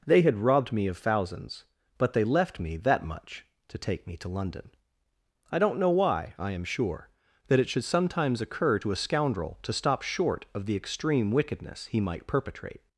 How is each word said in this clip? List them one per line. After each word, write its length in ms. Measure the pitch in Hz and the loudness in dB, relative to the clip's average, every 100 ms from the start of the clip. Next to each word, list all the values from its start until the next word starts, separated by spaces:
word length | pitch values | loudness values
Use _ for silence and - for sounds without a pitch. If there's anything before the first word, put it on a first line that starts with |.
They 180 | - 175 | 6 6
had 140 | 165 107 | 6 4
robbed 340 | 117 139 123 | 4 4 4
me 160 | 110 98 | 0 0
of 100 | 87 | 0
thousands, 680 | 113 110 90 90 - - _ _ _ _ | 0 2 0 -6 -12 -16 _ _ _ _
but 160 | 127 | 2
they 100 | 117 | 4
left 360 | 110 156 185 - | 4 2 2 -4
me 180 | 82 82 | -6 -2
that 280 | 120 127 | 2 2
much 400 | 80 80 - - _ _ _ | 0 -10 -12 -18 _ _ _
to 100 | - | -8
take 300 | - 92 - | -4 -4 -6
me 100 | 87 | -10
to 120 | 90 | -6
London. 420 | 95 95 - - _ _ _ _ _ _ _ _ | -4 -4 -8 -16 _ _ _ _ _ _ _ _
I 80 | - | 0
don't 200 | 208 151 | 0 2
know 100 | 185 | 2
why, 440 | 175 190 85 80 - | 4 2 0 -4 -6
I 120 | 98 | -4
am 120 | 92 | -4
sure, 460 | 87 - 107 78 - _ _ _ _ | -6 -2 -2 -2 -12 _ _ _ _
that 120 | 131 | 2
it 100 | 127 | 2
should 140 | 135 | -2
sometimes 580 | - 175 180 - 143 117 | 0 0 0 0 0 0
occur 380 | 110 - 165 104 | -4 0 2 2
to 140 | 107 | 0
a 40 | |
scoundrel 640 | 98 - 151 147 95 80 - | -4 -2 0 0 0 -4 -6
to 100 | - | -6
stop 280 | - 147 131 | -2 0 0
short 440 | - - 165 85 - | -2 0 0 0 -6
of 120 | 104 | -8
the 100 | 101 | -4
extreme 560 | 101 - - 156 143 104 | -4 -4 -4 0 2 4
wickedness 560 | 127 143 - - - - | 2 0 -6 -8 -14 -4
he 120 | 113 | 0
might 280 | 95 82 - | 0 -4 -2
perpetrate! 540 | 139 - - - - _ | -2 -2 -12 -14 -14 _